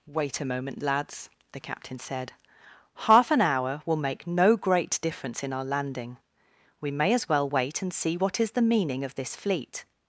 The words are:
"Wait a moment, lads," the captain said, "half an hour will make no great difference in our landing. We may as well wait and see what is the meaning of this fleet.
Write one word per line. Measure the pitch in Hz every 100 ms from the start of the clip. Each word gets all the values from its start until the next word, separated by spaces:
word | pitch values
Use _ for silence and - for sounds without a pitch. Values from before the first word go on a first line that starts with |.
| -
"Wait | 147 143 -
a |
moment, | 135 127 135 -
lads," | 143 139 147 - - _ _
the | 135
captain | - - - 127
said, | - 131 127 - _ _ - - _ -
"half | - 226 254
an | 285
hour | 175 135 127 147
will | 165
make | 156 143 127
no | - 175 190 226
great | 190 180 - -
difference | 165 - 120 113
in | 135
our | 131
landing. | 135 143 143 127 120 123 _ _ _ _ _ _
We | 147
may | 143 160
as | 240 -
well | 151 143
wait | 139 127 -
and | 185
see | - 165 170
what | 190 -
is | 226
the | 247 226
meaning | 226 165 131
of | 135 -
this | 127 -
fleet. | 196 180 - - - _